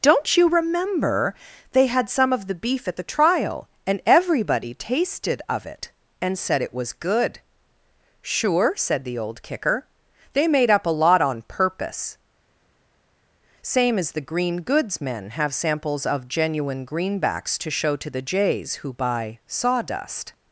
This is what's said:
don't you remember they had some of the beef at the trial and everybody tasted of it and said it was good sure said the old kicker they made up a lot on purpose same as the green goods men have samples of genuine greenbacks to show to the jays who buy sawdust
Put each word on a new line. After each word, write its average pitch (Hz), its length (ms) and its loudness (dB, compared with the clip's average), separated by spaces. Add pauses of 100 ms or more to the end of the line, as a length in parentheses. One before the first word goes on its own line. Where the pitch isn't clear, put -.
don't 381 340 4
you 349 140 6
remember 330 840 0 (360)
they 262 160 6
had 240 220 0
some 262 240 2
of 208 140 -4
the 190 80 -2
beef 240 320 -2
at 180 100 -4
the 175 80 -6
trial 277 680 2 (160)
and 196 200 0
everybody 220 680 4
tasted 233 760 -2
of 113 160 -2
it - 260 -12 (300)
and 185 180 -2
said 147 220 0
it 123 120 -4
was 123 200 -6
good 208 480 -2 (800)
sure 208 560 0
said 135 260 -2
the 123 160 -6
old 110 240 -6
kicker 190 440 -4 (460)
they 302 140 2
made 269 240 4
up 202 140 4
a 160 140 2
lot 170 220 6
on 131 220 0
purpose - 720 -4 (1400)
same 247 380 0
as 160 140 -4
the 156 80 -4
green 175 400 -2
goods 254 400 -2
men 113 300 -6
have 147 220 -2
samples 151 520 -2
of 127 240 -2
genuine 147 560 -2
greenbacks 156 720 -2
to 156 120 -6
show 147 260 -2
to 147 120 -10
the 131 120 -4
jays 165 540 -2
who 135 180 -8
buy 117 520 -4
sawdust - 880 -4 (180)